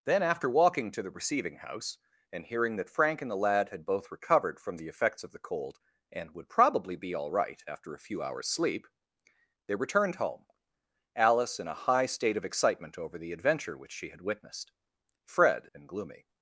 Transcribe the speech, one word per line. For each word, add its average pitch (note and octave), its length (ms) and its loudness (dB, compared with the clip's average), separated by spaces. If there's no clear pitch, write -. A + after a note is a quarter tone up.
Then F#3 180 2
after E3 260 0
walking C#3+ 420 4
to A2 120 -4
the F#2 80 -6
receiving F2 460 -4
house, - 400 -8
and F2 120 -8
hearing A#2 320 0
that F#2 120 -4
Frank D#3 320 2
and C3 80 -6
the G#2 60 -4
lad G2+ 340 4
had E2+ 160 -12
both G2 260 0
recovered F#2 480 2
from F2+ 180 -8
the D#2+ 100 -10
effects - 360 0
of - 80 -14
the - 80 -18
cold, C#2+ 400 -6
and E2+ 200 -8
would E2 160 -14
probably A2 480 4
be F2 180 -6
all D2+ 180 -4
right F#2+ 360 0
after D2+ 260 -10
a C#2+ 60 -14
few F2 220 -6
hours' C2 260 -6
sleep, B2+ 400 -2
they G2+ 80 -2
returned E3 400 0
home, E2 300 -6
Alice A#2 440 4
in E2 80 -6
a D#2 160 -8
high C3 220 4
state G#2+ 320 0
of F#2+ 80 -4
excitement F2+ 520 0
over E2 200 -8
the E2+ 140 -8
adventure A2 440 -2
which C2 160 -16
she - 180 -10
had - 120 -18
witnessed, - 500 -6
Fred G#2+ 480 2
and - 140 -18
gloomy. F#2 400 -8